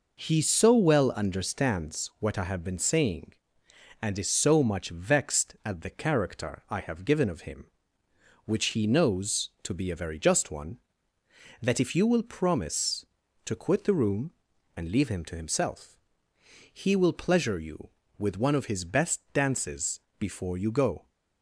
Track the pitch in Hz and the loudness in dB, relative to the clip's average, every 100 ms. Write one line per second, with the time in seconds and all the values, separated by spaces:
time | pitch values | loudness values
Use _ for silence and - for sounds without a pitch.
0 | _ _ - 160 - - 220 247 170 151 | _ _ 0 2 2 4 6 8 8 6
1 | 131 - 101 92 90 - 135 95 78 - | 4 2 -2 -2 -6 0 0 0 -4 -8
2 | - _ 107 104 92 95 87 92 - 160 | -10 _ -4 -2 -4 -4 -4 -4 0 2
3 | 131 78 - _ _ _ _ - - - | 0 -2 -12 _ _ _ _ -20 -20 -6
4 | 110 98 101 - 147 156 120 98 - 85 | -4 -4 -2 2 4 4 4 0 -6 -12
5 | 95 143 - - - - 110 90 92 - | 0 0 2 -2 -2 -6 -8 -6 -8 -6
6 | 156 135 90 - 78 - _ 98 - 82 | -2 0 -2 -6 -12 -12 _ -8 -6 -8
7 | 95 151 117 82 - 69 - _ _ _ | 0 2 2 -2 -12 -14 -18 _ _ _
8 | _ _ _ _ - 107 - 113 107 147 | _ _ _ _ -4 -2 0 0 2 4
9 | 151 92 104 - - _ - 90 92 85 | 4 0 -2 -4 -6 _ -10 -6 -4 -4
10 | 82 80 175 180 - 76 78 - _ _ | -6 0 2 2 -2 -8 -10 -14 _ _
11 | _ _ _ _ - - 117 120 127 160 | _ _ _ _ -20 -4 -2 0 0 2
12 | 220 240 226 - 180 156 76 - - - | 4 2 0 -2 0 0 -2 -4 -4 -6
13 | - _ _ _ - 113 - 202 - 185 | -12 _ _ _ -8 -6 0 2 2 2
14 | 104 101 151 _ _ _ _ - 82 113 | 2 0 -4 _ _ _ _ -10 0 0
15 | 147 95 80 85 80 - 160 - - _ | 0 -2 -6 -10 -4 -2 -2 -6 -20 _
16 | _ _ _ _ _ - - - 190 196 | _ _ _ _ _ -20 -20 -4 0 4
17 | 180 147 - 180 120 90 80 76 - _ | 4 2 0 2 2 -4 -6 -12 -16 _
18 | _ - 101 92 131 147 - 95 85 120 | _ -2 -2 0 2 2 0 -4 0 0
19 | 170 - _ 143 139 127 - 71 - - | 0 -4 _ 0 2 0 -4 -6 -6 -8
20 | _ _ 98 - 92 90 104 117 127 82 | _ _ -6 -4 -6 -2 -2 2 0 -2
21 | _ _ _ _ | _ _ _ _